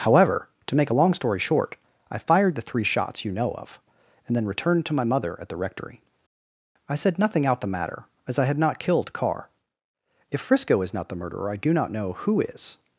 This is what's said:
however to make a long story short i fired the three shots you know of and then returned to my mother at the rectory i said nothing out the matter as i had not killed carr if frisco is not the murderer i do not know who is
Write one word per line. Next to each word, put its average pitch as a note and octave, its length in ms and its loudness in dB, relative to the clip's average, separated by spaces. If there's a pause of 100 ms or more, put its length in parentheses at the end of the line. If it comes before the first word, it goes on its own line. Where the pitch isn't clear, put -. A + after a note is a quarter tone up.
however A#2+ 480 6 (160)
to - 100 -2
make - 140 4
a A#2 60 2
long E3+ 200 4
story G#2 260 -2
short - 360 0 (340)
i A2 80 -8
fired F3+ 380 2
the A2+ 60 -4
three A2 240 -2
shots - 400 -2
you G2+ 80 -2
know A2 180 -2
of - 300 -14 (440)
and A#2+ 80 -2
then A#2 120 0
returned E3 400 0
to D3+ 80 -4
my C3+ 100 0
mother A2+ 380 0
at F2 80 -14
the E2+ 80 -8
rectory - 440 -8 (880)
i D3 80 -2
said E3+ 240 0
nothing G3 260 2
out B2+ 140 2
the G2+ 80 -4
matter F2+ 380 -6 (200)
as B2+ 140 -2
i B2+ 60 4
had C#3+ 120 0
not D#3 220 0
killed D#3 320 0
carr - 380 -4 (800)
if C3+ 80 -4
frisco C3+ 420 2
is F2+ 120 -4
not F2+ 160 -6
the F#2 60 -8
murderer F#2 360 -6
i G#2 60 -6
do D3+ 160 0
not C#3 180 0
know G2 220 -4
who G3+ 260 -2
is - 380 -6 (200)